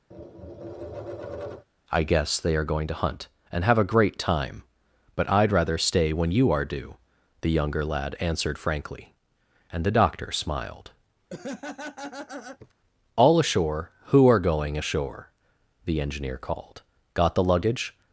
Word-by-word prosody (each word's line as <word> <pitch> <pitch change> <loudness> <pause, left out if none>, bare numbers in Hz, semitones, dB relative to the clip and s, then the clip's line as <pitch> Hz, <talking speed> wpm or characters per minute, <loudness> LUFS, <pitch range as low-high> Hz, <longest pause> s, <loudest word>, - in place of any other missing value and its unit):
I 80 - +1
guess 80 -1 +1
they 80 -2 0
are 75 0 0
going 75 0 -3
to 80 - -5
hunt - - -5 0.2
and 85 0 -3
have 120 +1 +5
a 110 - +5
great 105 +1 +3
time, - - -3 0.5
but - - -2
I'd 100 +1 +4
rather 80 -3 +2
stay 80 -1 +2
when 85 +1 -1
you 130 +4 +4
are 70 -1 0
due," - - -10 0.4
the 80 - -1
younger 75 -1 -1
lad 70 -2 -4
answered 85 -3 -2
frankly, 75 -2 -6 0.6
and 85 -1 -5
the - - +2
doctor - - +2
smiled. - - -6 2.2
"All 165 - +7
ashore 80 - 0
who 135 -2 +7
are 115 -4 +7
going 75 -4 -1
ashore?" - - -4 0.5
the 80 -2 -2
engineer 70 -3 -6
called. - - -10 0.3
"Got 85 -1 +2
the 95 - +2
luggage?" 90 +7 0
80 Hz, 135 wpm, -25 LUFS, 75-95 Hz, 2.2 s, All